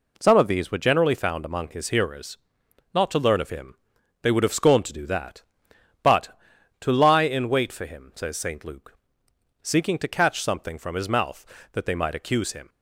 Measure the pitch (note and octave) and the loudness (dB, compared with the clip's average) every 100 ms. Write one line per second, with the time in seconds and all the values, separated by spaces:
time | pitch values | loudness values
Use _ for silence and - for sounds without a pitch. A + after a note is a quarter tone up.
0 | _ _ G3 A3 A2 F#2 E2+ F#2+ B2 D3+ | _ _ 4 6 4 0 -2 0 2 4
1 | D#3+ B2+ F#2 E2 D#2 E2+ D#2+ F2 - A2+ | 2 0 -2 -4 -6 -6 -6 -10 -2 -2
2 | F2+ C#2+ - - _ _ _ _ _ F3 | -2 -6 -16 -20 _ _ _ _ _ -2
3 | F#3+ D#3 A#2+ G2+ E2+ D#2+ C2 _ _ _ | 0 2 2 2 -2 -10 -14 _ _ _
4 | _ _ A#2+ A2+ A2 - D3+ B2+ - D2+ | _ _ 0 2 2 4 4 4 2 -10
5 | D2 F#2 C2 - _ _ _ _ _ _ | -6 -6 -6 -20 _ _ _ _ _ _
6 | C#3+ G2+ - _ _ _ _ _ - B2+ | 4 4 0 _ _ _ _ _ -2 4
7 | D3+ D#3 D#3 C3 B2 C3 A#2+ - E2 D#2 | 6 6 2 -2 0 0 -2 -8 -12 -12
8 | C2 - E2 - F2+ D2+ E2 C#2 - _ | -18 -10 -8 -6 -8 -8 -12 -14 -18 _
9 | _ _ _ _ _ _ - D#3+ E3 E3+ | _ _ _ _ _ _ -2 -2 0 -4
10 | - - E3+ - - F#2 - E2 F2+ F2 | -6 0 0 0 -4 -4 -8 -10 -8 -6
11 | G2 A#2+ D2 - - - - - - F2 | -2 -2 -2 -8 -20 -20 -10 -8 -4 -4
12 | D#2+ D2+ - B2 G2 D2 C2 _ | -4 -6 -4 -4 -4 -10 -18 _